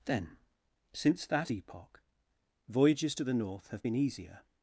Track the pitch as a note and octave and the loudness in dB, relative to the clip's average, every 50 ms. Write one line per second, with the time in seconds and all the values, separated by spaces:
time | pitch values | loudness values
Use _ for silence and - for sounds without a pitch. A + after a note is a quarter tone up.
0 | _ - C#3+ G#2 F2 D2 - - _ _ _ _ _ _ _ _ _ _ - - | _ 0 -2 -2 -2 -6 -12 -20 _ _ _ _ _ _ _ _ _ _ -12 2
1 | - D3+ E3 - - - - D3 E3 - A#2 F#2+ - - - F2 E2+ _ - - | 2 2 2 2 -2 -2 -2 -2 0 -2 -6 -6 -6 -12 -16 -16 -16 _ -20 -20
2 | _ _ _ _ _ _ _ _ _ _ _ _ _ - G#2+ B2+ C#3 D3+ D#3 C#3+ | _ _ _ _ _ _ _ _ _ _ _ _ _ -2 4 6 6 6 6 4
3 | D#3 D3 - - C#3+ B2+ B2+ A#2+ A2 F#2+ F#2+ G2 - - - G2+ - A#2+ A2+ B2+ | 0 -4 -2 -2 -2 0 2 0 0 -2 -4 -8 -10 -10 -12 -4 -4 -2 0 0
4 | C#3+ C3+ - - F2 F2 F#2 - _ _ _ _ | 0 0 -2 -8 -14 -16 -16 -20 _ _ _ _